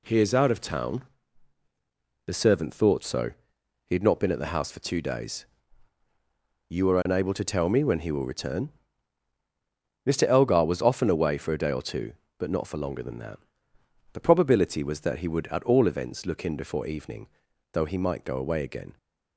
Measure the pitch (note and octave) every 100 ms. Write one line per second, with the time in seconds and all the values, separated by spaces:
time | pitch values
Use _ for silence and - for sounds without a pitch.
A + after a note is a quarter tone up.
0 | - A2+ G#2 B2+ C#3 G#2 - C#2+ A#1+ B2+
1 | - _ _ _ - _ _ _ _ _
2 | _ _ - F2+ A2 F#2+ D#2 - G#2+ D2
3 | - B1+ A#1 - _ _ _ _ _ F2+
4 | G#2 F2 F#2+ C#2 D2+ E2 D2 - - F2
5 | C#2 A#1 A1+ - - _ _ - - _
6 | _ _ _ _ _ _ _ E2+ F#2+ F#2
7 | F2 F#2 F#2 G2 G2 F#2 E2+ A#2+ D3 E2
8 | E2 C#2+ B1+ - C2+ D#2 D3 _ _ _
9 | _ _ _ _ _ _ _ _ _ _
10 | - C#3 - C3 B2+ F2 E2 F2 A#2+ C3
11 | A2+ E2 D#2 D2 - D#2 D2+ C2 - C#2
12 | A1 - _ _ E2+ F2 - D#2+ C#2+ C2
13 | A#1+ A#1 A1 G1+ _ _ _ _ _ _
14 | _ - - E3 C#3+ A2+ E2+ D#2+ C#2 D2+
15 | - D2+ F2 D#2+ D#2 D#2+ - B2+ G#2 C#2+
16 | B1 - F2 D#2 F2 C#2+ - D2+ C#2 D#2
17 | - A1 - _ _ _ _ E2+ D#2+ F#2
18 | F2+ F2 - C2 C2+ D#2+ C2+ A1+ G1+ _
19 | _ _ _